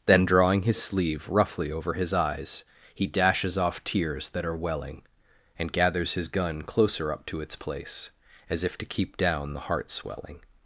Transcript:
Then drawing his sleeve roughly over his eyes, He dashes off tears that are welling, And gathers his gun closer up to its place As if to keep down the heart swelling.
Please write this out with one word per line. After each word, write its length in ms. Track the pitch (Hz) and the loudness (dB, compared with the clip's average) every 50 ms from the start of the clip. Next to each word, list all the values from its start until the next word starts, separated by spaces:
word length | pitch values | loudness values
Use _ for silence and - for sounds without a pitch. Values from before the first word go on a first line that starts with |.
| _ | _
Then 200 | - 95 92 92 | 8 6 6 8
drawing 380 | 85 90 92 90 92 98 98 92 | 6 6 6 6 6 4 2 2
his 180 | 113 110 - | 4 4 4
sleeve 480 | - - 101 95 90 80 78 76 - - | 4 4 2 0 0 0 -2 -4 -6 0
roughly 420 | 90 104 101 - - - 80 73 | 2 2 2 2 0 -6 -4 -4
over 220 | 78 80 78 85 80 | -4 -4 -4 -4 -2
his 200 | 87 92 85 95 | -2 -2 0 0
eyes, 500 | 90 80 76 76 - 71 - - - - _ _ _ - - _ | 0 0 0 -2 -6 -6 -6 -6 -6 -6 _ _ _ -20 -20 _
He 140 | - 98 | -4 -4
dashes 500 | 78 - 95 90 92 95 - - 92 85 | -2 2 4 4 4 4 2 -2 -2 0
off 260 | 95 90 87 - - _ | 0 0 0 -2 -4 _
tears 460 | - - 98 82 78 71 76 - - | -2 0 0 0 0 -2 -4 -6 -4
that 160 | - 90 85 | -4 -4 -4
are 120 | 82 82 | -4 -4
welling, 460 | 80 82 85 80 73 69 69 69 - _ _ _ _ _ _ _ _ _ _ _ - | -4 -4 -4 -4 -4 -6 -10 -12 -14 _ _ _ _ _ _ _ _ _ _ _ -6
And 120 | 85 80 | -6 -4
gathers 420 | - 87 87 90 82 90 85 78 - | 2 2 2 2 2 0 -2 -2 -2
his 140 | 92 85 | -2 -4
gun 360 | 78 - 98 87 85 78 76 78 | -2 -2 -2 -2 -2 -4 -6 -8
closer 480 | - - 117 110 104 - - 80 76 | -2 2 2 4 4 4 0 -2 -4
up 140 | 76 - - | -6 -6 -8
to 140 | - - 80 | -8 -8 -8
its 140 | 76 - - | -6 -8 -10
place 540 | - - 78 71 71 - - - - - - _ _ _ _ - - _ _ | -8 -8 -8 -8 -8 -8 -8 -8 -8 -8 -10 _ _ _ _ -20 -20 _ _
As 140 | - 80 90 | -2 -2 -2
if 140 | 90 - - | -2 -4 -6
to 60 | - | -10
keep 320 | - - - 95 - - | -6 -2 -2 -2 -4 -2
down 360 | - 92 87 80 71 71 71 73 | 0 0 0 0 0 -4 -6 -6
the 140 | 71 - | -8 -4
heart 240 | - 87 71 - - | -4 -4 -4 0 -2
swelling. 480 | - - - 50 50 - - - 80 - - _ _ _ _ | -2 -2 -2 -6 -10 -10 -12 -14 -16 -18 -20 _ _ _ _